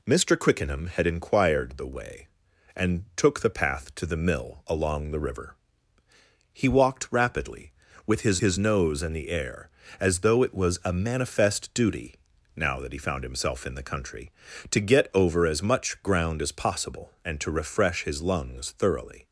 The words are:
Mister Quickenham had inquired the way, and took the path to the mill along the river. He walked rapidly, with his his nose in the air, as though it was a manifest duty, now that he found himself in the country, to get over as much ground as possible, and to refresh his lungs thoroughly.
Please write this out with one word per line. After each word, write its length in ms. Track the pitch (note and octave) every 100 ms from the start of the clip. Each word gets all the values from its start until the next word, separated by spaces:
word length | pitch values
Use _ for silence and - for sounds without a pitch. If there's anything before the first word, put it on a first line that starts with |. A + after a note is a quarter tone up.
| -
Mister 280 | D#3 -
Quickenham 520 | E3+ - - C#2+ C#2 E2+
had 180 | -
inquired 720 | E2+ E2 - G#2 F2+ D2 B1 C2
the 80 |
way, 420 | B1+ C2 G#1 - - _ _ _ _
and 300 | - F#2 F2 -
took 260 | - D3 -
the 100 | -
path 420 | - C#2+ C#2 -
to 140 | - D2+
the 100 | D#2+
mill 460 | F2 C#2+ B1+ -
along 460 | - D#2+ D#2 D2 D2+
the 80 | D2+
river. 360 | C#2 A#1+ - - _ _ _ _ _ _ _ _ _
He 160 | - C3+
walked 400 | C3 C3 - -
rapidly, 600 | A#2+ A#2+ - - - - _ _ - -
with 140 | G#2+
his 200 | A2 F2+
his 200 | G#2 F#2
nose 460 | G#2+ G#2 E2 D2
in 80 | E2
the 160 | D#2+ C#2
air, 420 | E2+ B1+ - - _ - -
as 200 | F#2+ F#2
though 220 | G#2+ A#2
it 140 | B2+ -
was 240 | F2+ F2+
a 80 | F#2
manifest 800 | F2 A2 B2+ B2 - G2+ - -
duty, 440 | - A2 C#2+ A#1+ - _ _ _ -
now 240 | D2+ C2
that 120 | C2
he 60 | C#2
found 240 | - C#2
himself 420 | B1+ B1+ - B1
in 120 | C2+ C2
the 60 |
country, 480 | C2+ C#2+ C2 - - _ - - -
to 80 | A#2
get 280 | G2+ C3 -
over 320 | G2 F2+ E2+ E2
as 160 | D2+
much 400 | G2+ C3 - -
ground 400 | - F2+ E2 D#2
as 80 | D2+
possible, 600 | - G#2 F2 - - - _
and 160 | F2 D2+
to 120 | -
refresh 500 | D#2 D2+ - F#2+ E2
his 180 | - D2
lungs 520 | F2 F2+ B1+ B1+ -
thoroughly. 540 | - G2+ C2+ - - _